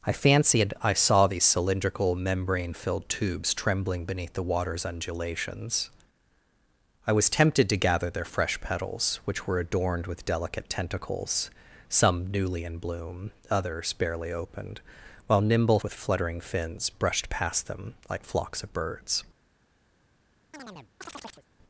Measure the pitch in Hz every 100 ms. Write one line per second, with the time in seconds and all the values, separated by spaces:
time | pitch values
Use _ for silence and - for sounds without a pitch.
0 | - - 143 143 151 117 104 - 110 95
1 | - 101 98 92 - 90 92 95 95 -
2 | 95 90 92 92 92 92 87 85 - 90
3 | - - 101 82 - - - 98 95 90
4 | 85 92 87 - 90 87 87 85 92 85
5 | 85 85 85 82 - 101 110 - - -
6 | _ _ _ _ _ _ _ _ _ _
7 | - 107 - - 156 143 110 101 92 87
8 | 87 90 87 - 80 - - 85 - -
9 | - - - 101 - 90 87 95 90 87
10 | 87 87 - 82 85 - - - 90 95
11 | - 95 101 - - - - - - -
12 | 107 87 92 98 95 87 85 85 87 85
13 | 85 87 98 - - 101 90 82 - -
14 | 85 82 85 85 85 - 98 104 - -
15 | - - - 104 107 113 113 107 104 -
16 | - 92 85 85 - 92 82 85 - -
17 | 90 - - - 85 - - 98 98 -
18 | - 92 - 87 85 - - 87 82 -
19 | - - - _ _ _ _ _ _ _
20 | _ _ _ _ _ 302 240 175 117 _
21 | - - 117 - _ _